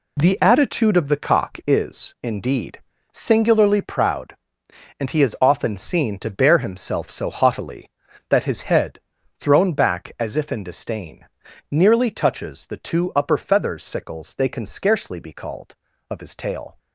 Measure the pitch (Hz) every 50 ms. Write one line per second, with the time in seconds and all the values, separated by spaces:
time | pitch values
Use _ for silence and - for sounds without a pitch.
0 | _ _ _ - 143 180 196 - 175 185 240 302 285 - - - 226 220 185 180
1 | 147 139 147 - - - 127 80 - - - - _ - 143 110 80 65 - -
2 | - - - _ - 120 107 101 95 127 139 123 85 - - - - _ _ _
3 | _ _ - - - - 220 220 220 226 226 214 208 208 202 208 - - - -
4 | 117 92 76 69 65 - - _ _ _ _ _ _ _ _ - - - _ _
5 | 139 127 - 156 143 113 - - 131 135 143 - - 117 104 92 - - - 175
6 | 147 110 101 92 - 113 98 - 131 143 170 147 120 107 90 90 - - 107 87
7 | 82 - - - 98 87 - - 131 127 120 - 90 71 64 55 - _ _ _
8 | _ _ _ - _ _ 143 127 - 139 120 - - - 180 147 98 78 _ -
9 | _ _ _ _ _ _ _ _ - 147 143 160 196 190 151 - 135 104 90 87
10 | _ - - - 120 107 110 151 143 - 135 110 95 90 87 - - - 113 110
11 | 90 78 65 58 - _ _ _ _ - - - _ _ 139 151 180 208 226 233
12 | 247 226 - - - 131 - - - 78 69 - - _ 107 - - - - 170
13 | 175 180 - 143 143 - 160 131 - - 196 202 156 104 85 78 - - - 110
14 | - - 82 80 76 - - - 135 131 - 123 110 - - - - 196 220 214
15 | - - 92 85 78 78 76 - - 80 69 50 - _ - _ _ _ _ _
16 | _ _ 104 85 85 - - - - 107 92 73 57 - - _ _ _